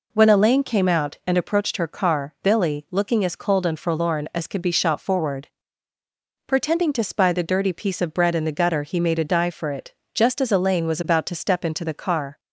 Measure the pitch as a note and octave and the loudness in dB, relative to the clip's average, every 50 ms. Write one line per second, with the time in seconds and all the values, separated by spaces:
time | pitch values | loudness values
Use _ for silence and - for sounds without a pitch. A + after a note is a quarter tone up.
0 | _ _ _ G#3 A3 G#3+ G#3+ G3 G3+ A3+ B3+ C#4 C4+ - A3+ G#3 F#3 F#3 F3 D#3+ | _ _ _ 4 6 6 6 6 6 4 4 2 0 0 0 2 2 4 2 2
1 | D3 D3 - _ _ - F3 F3+ E3+ - - G3+ G3+ - - - F3 D#3+ - - | 0 -2 -6 _ _ 0 0 0 0 0 -2 -2 -2 -2 -4 -4 -4 -4 -4 -2
2 | G3 F3 D#3+ D3 C#3 D3 _ _ - F#3 A3 A3+ F#3+ D#3 D3 D3 - _ - F#3+ | 0 0 0 0 -2 -6 _ _ 0 2 2 2 2 0 -2 -4 -8 _ -4 -4
3 | G#3 - A#3 A3 G3 F3 - _ - - G3 F#3+ F3 E3+ D#3+ - - F3 E3 D3+ | 0 0 0 0 0 0 -4 _ -2 0 0 2 2 -2 -4 -2 -2 -4 -2 0
4 | E3 E3+ D#3+ D3+ D3+ - - F3 D#3+ - - F#3 E3+ F3+ E3+ - - E3+ D3+ - | 0 -2 -2 -2 -4 -6 -6 -8 -8 -6 -8 -4 -4 -2 -2 0 0 0 -2 -2
5 | - - F#3+ F#3 D#3+ D3 C#3 C3+ C#3 _ _ _ _ _ _ _ _ _ _ _ | -2 -2 -2 0 0 -2 -4 -6 -10 _ _ _ _ _ _ _ _ _ _ _
6 | _ _ _ _ _ _ _ _ _ - C4+ C4+ - - E4 E4+ F4 D#4 C#4 - | _ _ _ _ _ _ _ _ _ -2 -2 0 2 0 0 0 0 0 0 -2
7 | G#3+ - - - F#3+ F3+ F3 F3+ E3+ - F#3 F#3+ F#3+ F#3+ E3+ - - G3+ F3+ - | -4 -2 0 2 2 2 2 0 0 0 -2 0 0 -2 -4 -2 -4 -4 -2 -2
8 | F#3 D#3+ _ - F3 F3 E3+ E3 D#3 D#3 D3+ - F3 F3 E3+ D3+ D3 - - F3 | -4 -2 _ 0 0 2 2 0 -2 -2 0 0 0 0 0 -2 -4 -2 -2 0
9 | E3+ E3 E3 D#3+ D#3+ D3+ F#3 E3+ F3 F3 E3+ - - D3+ C#3+ C3 - - _ _ | 0 2 0 0 0 0 0 0 0 -2 -4 -4 -6 -4 -4 -6 -8 -14 _ _
10 | _ _ _ - A3 B3+ - - C4+ A#3 G#3+ F3+ F#3 F#3+ F#3+ E3+ E3 D#3+ D#3+ D#3 | _ _ _ 2 2 2 2 -2 -2 0 0 0 2 0 0 0 0 -2 -2 -2
11 | E3+ - E3+ D#3+ D#3 - F3 - - - F#3 F3 - E3 D#3 - E3 D#3 D3+ - | 0 0 0 0 0 -4 -10 -6 -2 -2 -2 0 -2 -6 -4 -4 -6 -6 -6 -6
12 | - - F3 D#3+ C#3+ C#3 D3 _ _ _ | -4 -2 -2 -2 -4 -6 -10 _ _ _